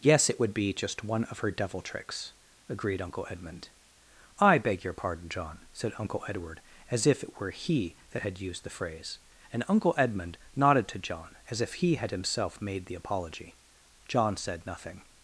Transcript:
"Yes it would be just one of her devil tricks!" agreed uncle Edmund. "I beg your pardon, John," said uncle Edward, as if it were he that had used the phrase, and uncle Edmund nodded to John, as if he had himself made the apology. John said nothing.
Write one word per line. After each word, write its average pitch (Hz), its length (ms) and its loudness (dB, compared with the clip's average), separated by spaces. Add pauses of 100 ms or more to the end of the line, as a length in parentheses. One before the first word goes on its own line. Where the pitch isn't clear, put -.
"Yes 147 300 8
it - 80 -4
would 107 140 4
be 101 200 2
just - 300 -4
one 110 220 0
of - 160 -8
her 107 100 2
devil 92 300 -2
tricks!" - 520 -8 (340)
agreed 98 360 -2
uncle 90 260 -8
Edmund. 85 400 -12 (680)
"I 196 180 10
beg 107 260 2
your 90 100 -4
pardon, 85 360 -4
John," 80 440 -8
said - 260 -4
uncle 107 280 -4
Edward, 85 320 -8 (300)
as 117 160 0
if 143 180 4
it - 160 -12
were 95 120 -2
he 113 440 0 (140)
that - 140 -4
had 95 180 -4
used 92 220 -6
the - 100 -10
phrase, 80 460 -8 (340)
and 120 140 0
uncle 190 320 6
Edmund 98 400 0 (160)
nodded 139 320 6
to - 120 -8
John, 82 380 -8 (140)
as 113 100 -2
if - 140 -2
he 170 220 2
had 113 120 -4
himself 95 500 -2
made 98 280 -4
the 90 100 -8
apology. 85 600 -6 (500)
John 107 300 2
said 87 300 -6
nothing. 90 380 -10 (200)